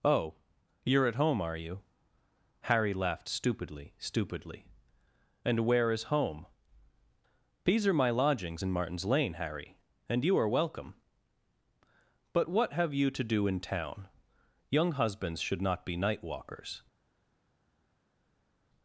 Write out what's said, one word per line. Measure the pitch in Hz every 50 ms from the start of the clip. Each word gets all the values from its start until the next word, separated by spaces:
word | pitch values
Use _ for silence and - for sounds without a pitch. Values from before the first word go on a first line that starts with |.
| -
"Oh, | 143 151 113 82 80 - _ _ _ _ _ _ _ _ _ _
you're | 135 131 139 131
at | 120 110 120
home | 151 160 139 104
are | 87 82 80
you?" | 82 82 82 92 101 - _ _ _ _ _ _ _ _ _ _ _ _ _ _ _
Harry | - - 123 113 110 104
laughed | 98 95 92 90 82 - - -
stupidly | - - - 123 113 - 87 76 78 73 71 - _ _
stupidly. | - - - 117 101 - 90 80 - 82 - - - - - - _ _ _ _ _ _ _ _ _ _ _ _ _
"And | 123 120 113 113
where | 117 120 123 117 117
is | 113 110 - -
home?" | 151 151 135 92 78 78 78 - _ _ _ _ - - - - _ _ _ _ _ _ _ _ _ _ _ _ _ _ _
"These | - 208 226 202
are | 202 175
my | 151 131 123
lodgings | 117 117 135 151 143 110 92 85 85 82
in | 98 92
Martin's | 92 90 90 82 87 87 90
Lane, | 98 127 156 143 95 80
Harry, | 82 87 76 76 73 73 - - _ _ _ _ _ _
and | - 120 123 123
you | 175 196
are | 151 113
welcome. | 107 113 139 170 156 - - 69 - 104 _ _ _ _ _ _ _ _ _ _ _ _ _ _ _ _ _ _ _ _ _ _ _ _ _ _ _
But | _ 170 165
what | 160 180 208 233 -
have | 147 160 175 156 143
you | 139 139 139
to | - - 123
do | 110 113 104 101
in | 101 95 92
town? | - - 101 87 80 71 - - 98 - - - _ _ _ _ _ _ _ _ _ _
Young | 139 147 170 180
husbands | 147 135 123 110 101 - 95 85 82 80
should | - - 98 87
not | 98 95 90 - -
be | 87 85
night | 87 95 107 107 - -
walkers." | 82 71 67 - - - - - - - - _ _ _ _ _ _ _ _ _ _ _ _ _ _ _ _ _ _ _ _ _ _ _ _ _ _ _ _ _ _ _ _ _ _ _ _ _ _ _ _